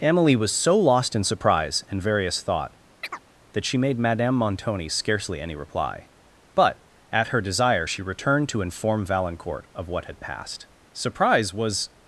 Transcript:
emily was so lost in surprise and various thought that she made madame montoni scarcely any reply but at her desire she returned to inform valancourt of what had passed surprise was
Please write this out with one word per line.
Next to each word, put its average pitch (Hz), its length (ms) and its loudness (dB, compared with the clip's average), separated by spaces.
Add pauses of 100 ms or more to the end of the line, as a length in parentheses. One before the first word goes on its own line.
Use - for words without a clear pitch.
emily 160 340 6
was 107 160 2
so - 240 2
lost 127 400 4
in 104 80 2
surprise 87 680 0
and 98 100 -2
various 98 400 0
thought 80 320 -2 (800)
that - 120 -4
she - 120 -2
made 131 220 2
madame 117 380 0
montoni 101 520 -2
scarcely 101 520 -2
any 80 160 -8
reply 69 500 -6 (480)
but 160 240 4 (320)
at 113 180 0
her 123 120 0
desire 98 480 0
she - 160 -6
returned 139 480 0
to 113 100 -2
inform 104 460 -2
valancourt 87 680 -4
of 85 140 -10
what 85 180 -4
had 78 140 -16
passed - 460 -12 (260)
surprise 120 640 0
was 107 360 -2 (180)